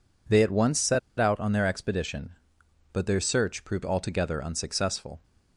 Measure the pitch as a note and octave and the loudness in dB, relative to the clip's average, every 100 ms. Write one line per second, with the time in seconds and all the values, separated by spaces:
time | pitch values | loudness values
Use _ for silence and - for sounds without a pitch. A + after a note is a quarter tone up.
0 | _ _ - G#2+ A2 G2 A#2+ D3 - B2+ | _ _ 2 4 6 4 2 2 0 0
1 | _ - G#2+ G#2 G#2+ G#2 G2 F#2 - F#2 | _ 0 0 2 0 2 0 0 -2 -2
2 | E2+ D2+ C#2+ - _ _ _ _ _ G2 | -4 -8 -12 -18 _ _ _ _ _ -4
3 | F#2 G2 - B2+ G2 - - G2 - F#2 | 0 0 0 0 0 -4 -6 -6 -2 -2
4 | - F2+ E2 D#2 D2 E2 D#2 - F#2+ - | -2 -4 -2 -2 -4 -6 -6 -2 -2 -4
5 | - C#2+ _ _ _ | -12 -16 _ _ _